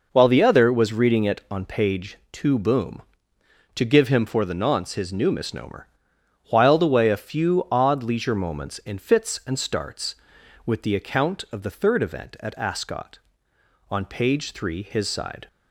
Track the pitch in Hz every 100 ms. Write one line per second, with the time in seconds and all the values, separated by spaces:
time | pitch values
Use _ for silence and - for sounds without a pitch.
0 | _ 131 127 127 233 156 117 123 110 110
1 | 120 113 104 - _ 98 92 - 104 95
2 | 95 - _ - 147 131 98 127 71 -
3 | _ _ _ _ _ _ _ - 117 143
4 | 123 131 110 117 92 87 117 120 87 -
5 | 92 95 165 107 - - 60 - - _
6 | _ _ _ _ _ 113 127 160 170 127
7 | 113 101 - 151 170 180 - 123 131 143
8 | 117 117 127 104 90 73 71 - - 98
9 | - 226 - - - 131 - 85 73 -
10 | - - _ - - - - 110 110 101
11 | - 135 151 196 - 107 101 - 202 233
12 | 98 - - - 107 - 110 - - -
13 | - - _ _ _ _ _ _ _ 98
14 | 95 - 120 147 - - 98 82 104 113
15 | 98 - - - - _ _